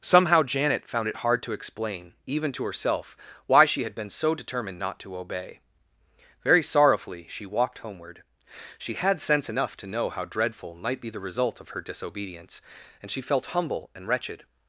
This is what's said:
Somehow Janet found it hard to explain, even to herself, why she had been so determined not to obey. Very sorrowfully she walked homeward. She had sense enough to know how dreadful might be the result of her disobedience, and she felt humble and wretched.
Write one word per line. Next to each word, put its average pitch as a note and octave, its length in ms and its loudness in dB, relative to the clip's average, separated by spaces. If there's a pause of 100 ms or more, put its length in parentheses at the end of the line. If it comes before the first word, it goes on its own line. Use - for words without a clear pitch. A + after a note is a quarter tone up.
Somehow F3 400 6
Janet C#3 460 0
found A2+ 200 0
it A2 100 -4
hard A#2+ 260 2
to A2+ 100 -4
explain, G2 600 -6 (120)
even D3 280 -2
to B2 120 -4
herself, G#2 500 -2 (300)
why C#3+ 200 10
she C#3+ 180 -2
had A2+ 100 -4
been G#2 160 -6
so D#3 240 0
determined A2+ 480 -6
not F#2+ 200 -4
to F#2+ 180 -10
obey. F#2 420 -8 (840)
Very D#3 220 4
sorrowfully G#2 680 4
she - 160 -10
walked G#2+ 340 0
homeward. E2+ 440 -12 (540)
She - 160 -8
had F3+ 260 0
sense D3 300 0
enough B2+ 280 -2
to G2+ 100 -12
know G#2 220 -2
how F2+ 160 -4
dreadful A2 480 -2
might A2 280 -6
be A2+ 80 -8
the G#2 100 -8
result G2 400 -2
of - 100 -18
her - 120 -6
disobedience, F2+ 800 -10 (400)
and G#2 100 -10
she C3+ 100 -4
felt C3+ 260 -2
humble D3+ 460 -2
and F#2 140 -12
wretched. A2 380 -4 (240)